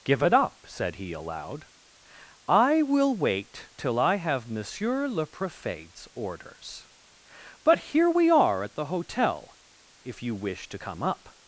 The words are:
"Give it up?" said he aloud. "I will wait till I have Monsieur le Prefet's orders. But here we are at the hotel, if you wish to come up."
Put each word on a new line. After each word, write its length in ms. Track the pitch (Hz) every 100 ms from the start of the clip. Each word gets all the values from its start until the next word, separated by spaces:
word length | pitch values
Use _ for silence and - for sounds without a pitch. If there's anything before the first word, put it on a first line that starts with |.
"Give 200 | - 135
it 100 | 160
up?" 320 | 240 262 - -
said 280 | - 92
he 180 | 80 92
aloud. 540 | 80 80 80 76 143 - - - - - - - - -
"I 340 | 175 254 320
will 340 | 285 277 277
wait 540 | 220 127 98 101 - - -
till 220 | 139 117
I 160 | 143
have 340 | 196 170 135 117
Monsieur 580 | 110 104 - 220 262 277
le 200 | 196 156
Prefet's 800 | - 190 - 113 82 82 - -
orders. 720 | - 104 85 - - - - - - - - - - - -
But 300 | - - -
here 160 | 294 339
we 180 | 339 330
are 360 | 320 139 95
at 100 | 104
the 120 | -
hotel, 720 | 139 175 - - 196 78 - - - - - -
if 200 | 131 -
you 100 | 123
wish 340 | 104 98 90 -
to 100 | 98
come 260 | 101 85
up." 280 | 151 - - -